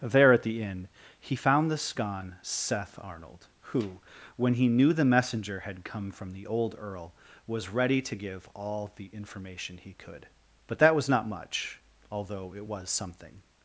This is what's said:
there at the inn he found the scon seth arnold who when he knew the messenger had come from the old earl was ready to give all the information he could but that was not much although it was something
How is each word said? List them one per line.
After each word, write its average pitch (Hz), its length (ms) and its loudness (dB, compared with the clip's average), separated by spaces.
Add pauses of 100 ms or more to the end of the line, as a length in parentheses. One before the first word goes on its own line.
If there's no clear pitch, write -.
there 131 320 8
at 117 80 6
the 113 220 -4
inn 95 240 -6 (320)
he - 160 -4
found 147 360 4
the 156 60 0
scon 98 680 -6
seth - 600 -6
arnold 82 460 -16 (160)
who 101 360 -4 (380)
when 123 180 2
he 123 140 4
knew 131 240 6
the 156 100 2
messenger 113 580 2
had 92 220 -10
come 101 300 -8
from 95 180 -12
the 95 160 -12
old 113 320 -2
earl 92 340 -10 (340)
was 110 220 -6
ready 127 340 2
to - 120 -6
give 95 400 -10
all 104 400 -6
the 98 180 -14
information 95 640 -12
he 95 160 -16
could - 340 -16 (400)
but 113 120 -6
that 160 160 8
was 139 140 0
not 113 180 2
much - 540 -8 (300)
although 95 440 -8
it 101 120 -12
was 101 240 -8
something 87 500 -6 (240)